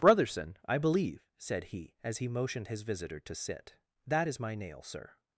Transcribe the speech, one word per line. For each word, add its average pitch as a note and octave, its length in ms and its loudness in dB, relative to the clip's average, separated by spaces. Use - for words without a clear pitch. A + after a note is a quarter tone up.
Brotherson, C3+ 640 6
I C3 140 0
believe," D#3+ 480 2
said F2+ 280 -4
he, E2 280 -10
as A#2 140 -4
he B2 100 -4
motioned A#2+ 400 -4
his A2 140 -6
visitor E2+ 380 -6
to D#2+ 160 -10
sit. - 420 -8
"That D#3 220 0
is C#3 140 -4
my A2 160 -4
nail, E2+ 260 -10
sir." - 360 -14